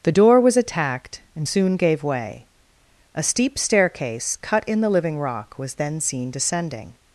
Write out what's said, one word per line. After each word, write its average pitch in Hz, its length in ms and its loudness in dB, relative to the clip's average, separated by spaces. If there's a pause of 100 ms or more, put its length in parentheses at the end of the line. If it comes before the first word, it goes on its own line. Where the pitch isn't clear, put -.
The 170 80 2
door 214 300 6
was 247 180 4
attacked 147 640 -4 (120)
and 156 140 -4
soon 185 320 0
gave 160 260 2
way. 127 440 -6 (640)
A 156 100 -4
steep - 340 -2
staircase 160 840 0
cut - 260 -2
in 220 140 0
the 220 80 2
living 165 300 0
rock 123 380 -8
was 131 180 -10
then 151 260 -6
seen 127 300 -6
descending. 135 640 -6 (180)